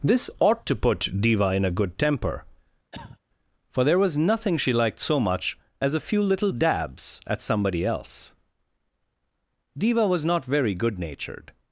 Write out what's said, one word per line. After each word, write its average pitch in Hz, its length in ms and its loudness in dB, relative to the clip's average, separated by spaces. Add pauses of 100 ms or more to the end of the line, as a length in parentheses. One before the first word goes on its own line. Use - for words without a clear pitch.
This 233 360 2
ought 220 260 4
to 139 100 0
put 101 460 0
Diva 104 300 4
in 98 120 2
a 95 80 2
good 90 260 -2
temper, 123 480 0 (1200)
for 127 160 0
there 165 140 4
was 180 180 2
nothing 180 400 0
she 131 160 0
liked 117 260 0
so 151 200 0
much 92 400 -2 (220)
as 139 140 0
a 156 60 -2
few 208 220 0
little 196 320 0
dabs 95 760 -2
at 104 140 -4
somebody 98 440 0
else. - 480 -6 (1400)
(Diva 220 300 2
was 175 160 0
not 170 220 0
very 127 280 0
good 92 240 -2
natured.) - 540 -10 (200)